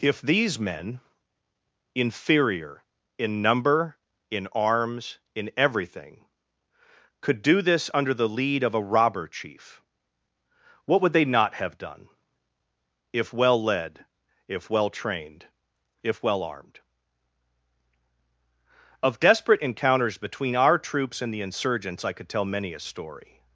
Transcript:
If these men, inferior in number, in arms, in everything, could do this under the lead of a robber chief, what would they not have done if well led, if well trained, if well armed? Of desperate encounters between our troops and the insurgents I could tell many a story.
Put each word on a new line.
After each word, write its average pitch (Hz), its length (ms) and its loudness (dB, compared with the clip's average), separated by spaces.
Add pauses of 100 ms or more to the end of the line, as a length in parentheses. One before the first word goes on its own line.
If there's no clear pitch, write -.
If 143 180 0
these 180 400 0
men, 98 400 -6 (920)
inferior 117 880 0 (380)
in 107 220 -2
number, 143 560 2 (340)
in 98 200 -6
arms, 117 680 -2 (160)
in 107 200 -8
everything, 95 720 -2 (960)
could 117 220 -2
do 170 180 4
this 170 320 0
under 143 180 0
the 117 180 0
lead 131 340 -2
of 113 100 0
a 113 80 0
robber 101 460 2
chief, - 520 -18 (1040)
what 185 180 4
would 170 100 2
they 165 120 4
not 120 300 2
have 92 220 -6
done 85 300 -14 (1040)
if 117 180 -2
well 123 320 4
led, 85 420 -2 (420)
if 95 240 -6
well 107 180 2
trained, 82 560 -8 (560)
if 113 220 -4
well 104 180 0
armed? 76 380 -12 (2250)
Of 127 160 0
desperate 202 420 6
encounters 127 560 0
between 123 380 -6
our 147 240 4
troops 139 420 -4
and 120 100 -4
the 107 100 -6
insurgents 98 640 -4
I 98 100 -4
could - 160 -16
tell 104 160 -2
many 98 280 -4
a 78 60 -14
story. 73 640 -14 (140)